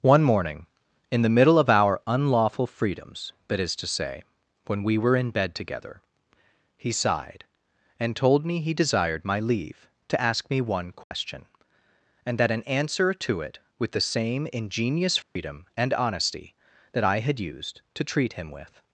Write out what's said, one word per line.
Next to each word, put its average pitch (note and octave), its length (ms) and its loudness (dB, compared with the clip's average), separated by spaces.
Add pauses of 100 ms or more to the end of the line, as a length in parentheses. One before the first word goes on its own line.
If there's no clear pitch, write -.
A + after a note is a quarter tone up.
One C#3+ 220 8
morning, E2+ 420 2 (460)
in A#2+ 100 2
the A2+ 160 4
middle D#3 220 8
of C#3 100 4
our G#2 380 4
unlawful B2 580 2
freedoms - 680 -6 (160)
that G2+ 100 -2
is F2+ 160 -2
to - 120 -10
say, - 360 -6 (420)
when G2+ 160 -2
we A2 160 2
were A#2+ 180 2
in B2+ 140 0
bed F#2+ 240 -2
together - 480 -10 (760)
he - 160 -6
sighed, - 540 -4 (540)
and A#2 160 -2
told C#3 280 4
me E3+ 180 -4
he D#3+ 120 -2
desired F2+ 500 0
my G2+ 160 -2
leave A2 480 -2 (200)
to - 120 -2
ask A#2 320 -2
me C3+ 120 0
one F2+ 300 -4
question, - 560 -12 (760)
and A#2+ 120 -2
that A#2 120 2
an A2+ 140 -2
answer D#3 500 -2
to F#2 280 -4
it - 180 -10 (180)
with A#2 140 -4
the G#2+ 80 -2
same B2 540 -2
ingenious B2 640 -2
freedom D#2 480 -8 (100)
and B2+ 180 0
honesty F#2+ 600 -4 (380)
that A2+ 100 0
I G2+ 160 2
had C3 180 -2
used C#2+ 440 -10 (140)
to D3+ 100 -4
treat C3 280 -2
him D#2+ 180 -10
with. D2 280 -16 (140)